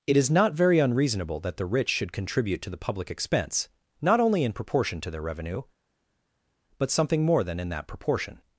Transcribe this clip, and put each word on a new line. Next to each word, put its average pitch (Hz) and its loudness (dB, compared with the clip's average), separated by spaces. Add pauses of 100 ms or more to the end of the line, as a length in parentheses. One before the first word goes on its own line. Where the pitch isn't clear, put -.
It 139 4
is 139 4
not 165 4
very 175 4
unreasonable 117 2
that 90 -4
the 95 -2
rich 113 0
should - -4
contribute 98 -2
to - -8
the 80 -10
public 95 -4
expense, - -2 (320)
not 196 4
only 214 4
in 113 0
proportion - -2
to 85 -6
their 80 -8
revenue, 82 -6 (1200)
but 135 -2
something 156 2
more 160 4
than 85 -4
in 87 -4
that 78 -6
proportion. - -6 (160)